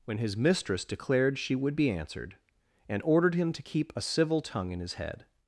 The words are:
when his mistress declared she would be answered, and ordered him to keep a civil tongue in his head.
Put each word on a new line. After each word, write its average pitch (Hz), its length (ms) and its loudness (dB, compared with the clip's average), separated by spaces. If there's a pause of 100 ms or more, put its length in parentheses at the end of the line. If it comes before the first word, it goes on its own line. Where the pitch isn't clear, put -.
when 107 120 -2
his 107 200 -2
mistress 120 480 2
declared 131 520 2
she - 180 -2
would 139 200 -2
be 151 140 4
answered, 80 480 -6 (520)
and 101 140 0
ordered 170 320 4
him 170 180 0
to - 100 -10
keep - 340 -2
a 117 60 -4
civil 156 400 2
tongue 92 300 -4
in 87 80 -4
his 87 140 -6
head. - 320 -8 (220)